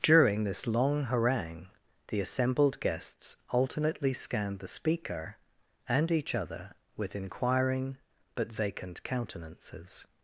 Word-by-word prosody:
During 130 -10 +7
this 100 - 0
long 135 +5 +2
harangue 115 -9 0 0.4
the 105 - -1
assembled 130 +7 +3
guests - - -3
alternately 135 +2 +1
scanned 100 -5 0
the 95 -1 -9
speaker 160 - -2 0.5
and 160 +4 +3
each 160 -3 +1
other 105 -8 -5 0.2
with - - -4
inquiring 130 +6 0 0.4
but 115 -2 -2
vacant 100 -4 -4
countenances. 90 -6 -6
125 Hz, 110 wpm, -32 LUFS, 100-135 Hz, 0.5 s, During